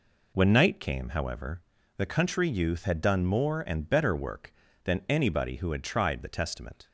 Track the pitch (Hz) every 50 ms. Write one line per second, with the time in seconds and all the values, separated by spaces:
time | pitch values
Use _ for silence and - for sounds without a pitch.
0 | _ _ _ _ _ _ _ 95 95 98 107 123 151 - - - - - 69 65
1 | 64 62 65 76 69 64 60 - - 65 85 87 _ _ _ _ _ _ _ -
2 | 98 - - 156 160 180 - 185 180 170 123 92 82 82 85 82 - 98 87 80
3 | - 104 98 92 90 90 98 113 139 151 156 160 - - 82 78 73 - - 151
4 | 160 120 82 73 69 62 52 - - - _ _ _ _ _ _ _ - 87 -
5 | - - 143 147 151 104 76 71 65 62 65 65 92 85 76 69 67 - - 117
6 | 101 85 69 60 - - - - 82 - - - 60 - - _ - _